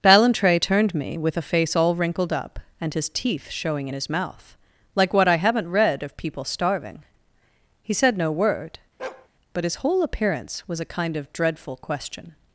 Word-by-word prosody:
Ballantrae 195 Hz, -3 st, +8 dB
turned 200 Hz, +2 st, +2 dB
me 155 Hz, +2 st, -4 dB
with 160 Hz, -1 st, -1 dB
a 170 Hz, -, -1 dB
face 165 Hz, +1 st, +1 dB
all 170 Hz, +1 st, +4 dB
wrinkled 175 Hz, +1 st, -1 dB
up, -, -, -4 dB, 0.2 s
and 160 Hz, -3 st, -4 dB
his 160 Hz, -1 st, -2 dB
teeth 245 Hz, +9 st, -3 dB
showing 150 Hz, -4 st, -3 dB
in 135 Hz, -, -7 dB
his 135 Hz, +2 st, -5 dB
mouth, 180 Hz, +4 st, -5 dB, 0.4 s
like 190 Hz, 0 st, +3 dB
what 195 Hz, -1 st, +6 dB
I 175 Hz, -1 st, +6 dB
haven't 215 Hz, 0 st, +1 dB
read 200 Hz, -7 st, +3 dB
of 145 Hz, -, -9 dB
people 145 Hz, -4 st, -7 dB
starving; 180 Hz, +7 st, -2 dB, 0.8 s
he 215 Hz, -, -3 dB
said 250 Hz, -1 st, +4 dB
no 160 Hz, -2 st, 0 dB
word, 200 Hz, +7 st, -1 dB, 0.7 s
but 175 Hz, -1 st, -4 dB
his 170 Hz, -, -1 dB
whole 350 Hz, +7 st, +1 dB
appearance 210 Hz, -, -3 dB
was 170 Hz, -3 st, -5 dB
a 165 Hz, -, -5 dB
kind 165 Hz, -3 st, -4 dB
of 145 Hz, -2 st, -8 dB
dreadful 160 Hz, -5 st, -2 dB
question. 150 Hz, +3 st, -8 dB
170 Hz, 180 wpm, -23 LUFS, 160-195 Hz, 0.8 s, Ballantrae